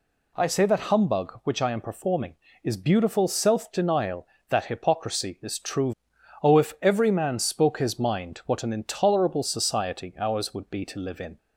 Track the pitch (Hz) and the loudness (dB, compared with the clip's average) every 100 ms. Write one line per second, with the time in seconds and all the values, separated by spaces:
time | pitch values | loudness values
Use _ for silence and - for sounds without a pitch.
0 | _ _ _ - 170 - 196 208 - 214 | _ _ _ -4 -2 2 2 2 2 2
1 | 185 101 92 - - - 127 113 113 - | 4 0 -2 -6 -4 -2 -2 -2 -6 -6
2 | 190 180 92 - _ _ - 104 95 208 | -4 -2 -4 -12 _ _ -6 -2 2 4
3 | 220 - 185 - 208 226 - - 175 156 | 4 2 0 2 2 2 -2 -2 0 0
4 | 101 87 - _ _ 117 - 120 - 160 | 0 -6 -10 _ _ -2 -2 -2 0 0
5 | - - 98 87 107 - - - 135 117 | -2 -6 -6 -8 -10 -8 -4 -2 -2 -4
6 | _ _ - - 147 151 151 - 190 202 | _ _ -20 0 6 6 4 0 0 4
7 | 226 185 151 123 - - 156 - 127 - | 2 2 0 -2 -4 2 0 2 -4 0
8 | 120 101 87 - - 120 117 107 - - | -2 -2 -6 -12 -4 -2 -2 -6 -6 0
9 | 202 202 180 147 127 117 - 117 92 87 | 2 4 2 0 -4 -2 -2 0 -2 -6
10 | 92 87 110 107 101 - - 101 95 101 | -10 -4 -2 -2 -4 -8 -8 -8 -8 -8
11 | 95 90 90 76 _ | -8 -8 -12 -14 _